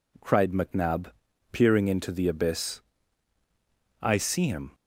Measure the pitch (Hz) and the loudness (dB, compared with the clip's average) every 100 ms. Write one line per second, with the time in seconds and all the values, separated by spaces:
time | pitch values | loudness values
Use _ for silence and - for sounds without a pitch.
0 | _ - - 110 95 95 87 95 85 85 | _ -20 0 2 2 0 -2 -2 -2 -2
1 | 87 _ _ _ _ - 117 107 98 95 | -6 _ _ _ _ 2 4 4 2 -2
2 | - 87 90 80 85 82 - - _ _ | -4 -2 -2 0 -2 -2 -8 -12 _ _
3 | _ _ _ _ _ _ _ _ _ _ | _ _ _ _ _ _ _ _ _ _
4 | 117 104 - - 170 78 65 _ | 0 0 0 -2 -2 -4 -8 _